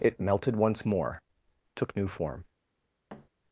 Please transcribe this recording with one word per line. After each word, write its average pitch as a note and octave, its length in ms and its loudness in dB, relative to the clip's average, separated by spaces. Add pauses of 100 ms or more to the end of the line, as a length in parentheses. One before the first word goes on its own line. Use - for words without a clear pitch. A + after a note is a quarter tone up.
It - 160 2
melted G2+ 360 2
once G#2+ 280 2
more F#2 380 0 (540)
took - 180 -2
new G2 140 -2
form. D#2+ 380 -6 (1080)